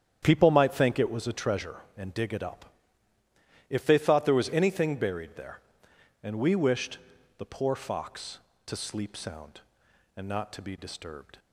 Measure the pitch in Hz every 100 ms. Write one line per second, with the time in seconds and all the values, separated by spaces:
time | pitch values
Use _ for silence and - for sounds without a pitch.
0 | _ _ - 160 170 147 139 - 131 120
1 | 113 113 120 113 120 98 90 - - -
2 | 95 101 113 104 90 - - _ _ _
3 | _ _ _ _ _ _ _ 127 - 151
4 | 151 147 151 135 117 160 190 190 160 139
5 | 110 87 82 - 67 - _ _ _ _
6 | _ _ 104 107 143 196 139 123 - -
7 | - - _ _ - - 135 131 - 92
8 | 76 - - - _ _ - 107 - 107
9 | 101 - - 78 73 - _ _ _ _
10 | _ - 98 101 104 - 98 92 92 -
11 | 85 76 65 - _